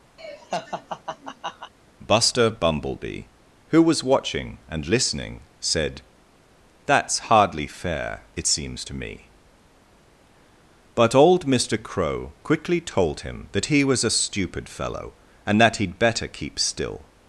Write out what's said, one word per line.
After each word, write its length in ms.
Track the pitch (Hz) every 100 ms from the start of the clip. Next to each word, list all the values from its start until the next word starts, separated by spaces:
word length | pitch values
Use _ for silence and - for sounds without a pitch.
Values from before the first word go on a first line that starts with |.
| _ - 640 571 - 165 - 175 - 160 - 160 - - - - - _ _ _
Buster 500 | - 104 - 127 113
Bumblebee, 720 | 107 85 76 67 62 55 50 - _ _ _ _
who 120 | 156
was 220 | 165 147
watching 580 | 127 131 - 76 60 57 -
and 160 | 80
listening, 640 | 73 117 - 69 57 58 - _
said: 420 | - 82 71 65 - _ _ _ _ _ _ _ -
"That's 440 | 139 - - -
hardly 380 | 113 98 76 76
fair, 580 | - 90 76 57 53 -
it 140 | - -
seems 360 | - 67 62
to 100 | -
me." 380 | 67 55 - - _ _ _ _ _ _ _ _ _ _ _ _ _ _ _ _
But 220 | - 113 131
old 320 | 156 185 147
Mister 280 | 123 - 110
Crow 580 | - - 80 64 64 -
quickly 360 | - 160 - 175
told 420 | 170 - 85 71
him 260 | - 58 -
that 160 | 98 -
he 160 | 143
was 220 | 139 127
a 120 | 107 -
stupid 520 | - 101 90 - 58
fellow 460 | - 65 52 53 - _ _
and 160 | - 104
that 180 | 113 -
he'd 200 | 98 82
better 300 | 117 110 71
keep 320 | - 73 -
still. 500 | - - 60 50 - _